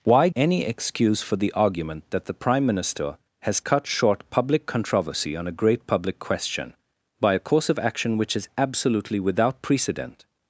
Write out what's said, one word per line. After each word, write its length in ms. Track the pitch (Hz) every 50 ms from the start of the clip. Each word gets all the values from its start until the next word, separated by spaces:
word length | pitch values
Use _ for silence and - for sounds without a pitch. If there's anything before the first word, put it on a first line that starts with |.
| _
Why 260 | 110 120 135 160 185 170
any 300 | 123 139 170 180 170 -
excuse 560 | - - - - - _ - 117 107 107 -
for 160 | - - 107
the 160 | 95 104 95
argument 520 | - - 107 101 92 85 80 80 78 80 - _
that 140 | - 92 -
the 80 | -
Prime 320 | 98 _ - 127 123 139 139
Minister 540 | 127 107 92 85 - - - 73 71 76 _ _ _ _ _
has 200 | - 110 101
cut 300 | - _ - 139 143 -
short 340 | - - - 127 107 101 - - _
public 380 | - 127 123 135 147 151 _
controversy 680 | - - 120 107 - - 101 85 78 71 - - 73 76
on 120 | 82 85
a 80 | 90 82
great 320 | - 110 110 117 120 _
public 320 | - 107 92 85 95 - _
question 560 | - - 95 85 - - - - 65 62 - _ _ _ _ _ _ _ _ _
by 140 | 113 104 95
a 60 | 90
course 280 | _ - 151 156 -
of 120 | - 156 139
action 360 | 110 113 - - - 117 113
which 200 | 107 110 - -
is 120 | 107 - - _
absolutely 600 | - 139 135 127 - - 135 113 104 101 - 110 101
without 420 | 92 98 92 110 113 127 - _
precedent 640 | - - 143 131 - - 92 - 123 123 - _ - _ _ _ _